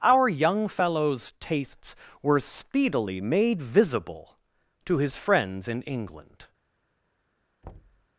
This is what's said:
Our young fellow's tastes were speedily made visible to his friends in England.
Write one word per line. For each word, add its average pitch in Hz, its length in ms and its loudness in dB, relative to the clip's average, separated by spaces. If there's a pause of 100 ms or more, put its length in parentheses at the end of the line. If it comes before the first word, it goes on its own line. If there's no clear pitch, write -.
Our 254 240 6
young 190 400 2
fellow's 156 720 -2
tastes - 560 -6 (280)
were 143 160 4
speedily 131 800 -2
made 185 400 2
visible 120 760 0 (480)
to 175 120 0
his 139 180 -2
friends 95 520 0
in 120 160 -6
England. 101 640 -10 (1700)